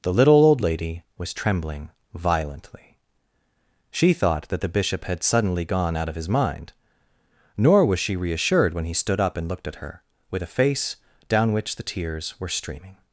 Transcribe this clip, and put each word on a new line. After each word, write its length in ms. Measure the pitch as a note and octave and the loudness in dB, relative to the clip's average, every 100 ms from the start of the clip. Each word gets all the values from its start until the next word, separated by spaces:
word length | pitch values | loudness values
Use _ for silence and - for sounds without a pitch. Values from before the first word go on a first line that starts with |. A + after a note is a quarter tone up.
The 100 | G2+ | 0
little 300 | F#2 C#3 D3 | 4 8 8
old 180 | D#3 C#3+ | 8 6
lady 420 | F2 D#2+ E2 E2 _ - | 2 -2 -6 -10 _ -14
was 160 | E2+ | -12
trembling 580 | - A2 F#2 D#2+ D2 D2+ _ _ | -4 0 0 -2 -10 -12 _ _
violently. 800 | E2+ F2 E2 D2 C#2 - - _ _ _ _ _ _ _ _ _ _ _ | -4 0 0 -2 -10 -16 -20 _ _ _ _ _ _ _ _ _ _ _
She 220 | - F3+ | 0 2
thought 340 | E3 F#2 D#2 - | 4 0 0 -4
that 120 | F#2 | -4
the 80 | F2 | -2
bishop 360 | G2+ F#2+ F#2 | -2 -2 -4
had 180 | - F2 | -4 -4
suddenly 420 | - A#2 G#2 F2 | 0 2 2 -2
gone 320 | E2 F#2 F2 D#2+ | -2 -2 0 -2
out 100 | D#2+ | -4
of 80 | |
his 140 | D#2+ D#2+ | -6 -2
mind. 440 | B2 A2 - - _ _ _ _ _ _ _ _ - | -2 -2 -4 -14 _ _ _ _ _ _ _ _ 2
Nor 280 | B2 G3+ | 6 6
was 140 | C#3 F#2 | 4 0
she 160 | - | -2
reassured 580 | F#2 F2+ E2 - F#3 G2 | -4 -2 -2 0 2 2
when 120 | E2 | 0
he 80 | E2 | -4
stood 260 | E2 - G2 | -4 -2 0
up 180 | F#2+ - | 0 -2
and 120 | E2 | -6
looked 180 | F2+ D2+ | -6 -8
at 100 | - | -10
her 260 | D2 - _ _ _ | -14 -16 _ _ _
with 100 | F2+ | -8
a 60 | E2+ | -6
face, 480 | - C3+ C#3 - - _ _ _ | 0 0 0 -8 -10 _ _ _
down 240 | A2 A2+ | 2 2
which 240 | G#2+ - | 0 -4
the 80 | - | -10
tears 560 | - G2 E2 D#2+ - - | -8 -6 -6 -6 -8 -10
were 80 | F#2 | -8
streaming. 480 | - - F2 F#2+ G2 _ | -6 -8 -12 -14 -20 _